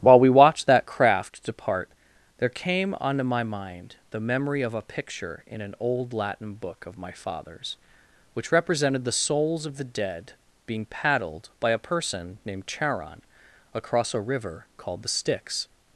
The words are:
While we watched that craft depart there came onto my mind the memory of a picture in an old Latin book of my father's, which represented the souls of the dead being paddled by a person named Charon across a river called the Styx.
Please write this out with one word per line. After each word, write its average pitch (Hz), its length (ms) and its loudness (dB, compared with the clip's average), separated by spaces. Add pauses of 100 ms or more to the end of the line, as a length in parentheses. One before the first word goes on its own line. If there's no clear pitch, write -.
While 127 180 12
we 131 120 8
watched 139 340 8
that 127 220 6
craft - 560 2
depart 98 460 -6 (500)
there 127 100 2
came 185 500 -2
onto 139 240 -2
my 123 200 0
mind 95 540 -10 (120)
the 113 100 -8
memory 135 440 -2
of 113 100 -4
a 110 80 -4
picture - 680 -10
in 110 140 -12
an 101 180 -12
old 123 320 -2
Latin 104 420 -6
book 95 340 -12
of 85 100 -14
my 90 140 -12
father's, - 640 -12 (560)
which - 180 -6
represented 143 540 0
the 123 60 -2
souls 156 560 -2
of 139 100 -10
the 139 60 -8
dead 101 480 -8 (340)
being 110 240 -6
paddled 107 600 -2 (100)
by 117 100 2
a 113 80 2
person 104 680 -6
named 95 220 -10
Charon 92 560 -6 (540)
across 117 400 -2
a 117 40 0
river 107 460 -6 (100)
called 95 280 -10
the - 40 -8
Styx. - 600 -4 (280)